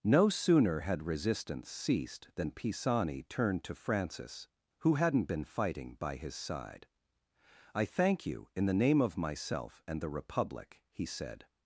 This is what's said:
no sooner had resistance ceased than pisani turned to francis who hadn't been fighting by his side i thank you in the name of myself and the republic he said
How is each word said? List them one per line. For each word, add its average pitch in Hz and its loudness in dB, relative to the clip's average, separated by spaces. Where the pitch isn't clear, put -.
no 156 8
sooner 135 4
had 78 -2
resistance 80 -2
ceased - -4
than 82 -2
pisani 104 -2
turned 101 0
to 85 -8
francis - -4
who 160 2
hadn't 143 2
been 76 -2
fighting 71 -4
by 73 -4
his 69 -8
side - -10
i 107 2
thank 185 2
you 60 -6
in 98 2
the 98 4
name 131 6
of 117 2
myself 76 -4
and 80 -4
the 82 -4
republic 73 -6
he - -6
said 57 -10